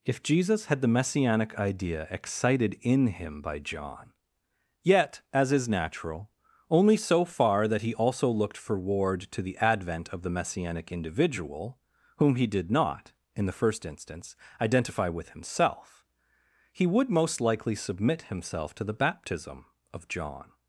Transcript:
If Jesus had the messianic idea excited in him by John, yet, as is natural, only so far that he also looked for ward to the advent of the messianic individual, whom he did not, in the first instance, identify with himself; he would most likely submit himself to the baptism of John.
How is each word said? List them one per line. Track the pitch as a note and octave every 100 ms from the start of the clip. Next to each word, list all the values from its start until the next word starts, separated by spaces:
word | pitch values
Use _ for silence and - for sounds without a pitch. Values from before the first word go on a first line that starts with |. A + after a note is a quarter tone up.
If | - A#2
Jesus | - D#3+ F3+ G#3+
had | - C#3
the | B2+
messianic | A#2+ C3 D3 B2+ A2 A2 -
idea | G2+ F#2+ F#2 D#2+ D#2
excited | F#2 - - B2 C3 G#2+ F#2+
in | A#2+ C3 B2
him | F2+ E2 D2
by | D2+ D2
John, | D2 D#2+ D2 A#1 - _ _ _ _ _ _ _
yet, | E3 G3 D3+ - _
as | C3+ C3+
is | C#3 A#2+
natural, | G2 D#2+ - E2+ D#2+ G#2 _ _ _ _
only | D#3+ G#3 G#3+
so | - E3+ F3
far | - A#2 G2+ G#2+
that | G#2+
he | A2+
also | A2+ A#2+ B2+ C3+
looked | A2 G#2 -
for | - G2+
ward | F#2 G2 F#2+ F#2 -
to | -
the | F#2 -
advent | A2+ A2 F2 E2+ E2+
of | F#2
the | F2+
messianic | F2 F2 - F2 E2 E2
individual, | F2 D#2+ F#2 E3 B2 D2 C#2+ G#2 - _ _ _ _
whom | D3 B2+
he | A#2+
did | G2 E2+
not, | C3 A2 C#2+ - _ _ -
in |
the | G2 -
first | A2+ G#2
instance, | E2+ - - D#2+ - - - -
identify | A#2 B2+ A#2+ - F2+
with | E2+ -
himself; | - - - E3 - - _ _ _ _ _ _ _ _
he | - F3+
would | G#3 C4
most | E3+ D#3+ -
likely | A#2 A2 - G#2
submit | - F#2 A2+ D#3+ -
himself | F#2 - F2 D2+ -
to | G#2
the |
baptism | G#2+ C#3+ - - E2+ - C2+ - _ _
of | E2 -
John. | F2+ D2+ C2+ - _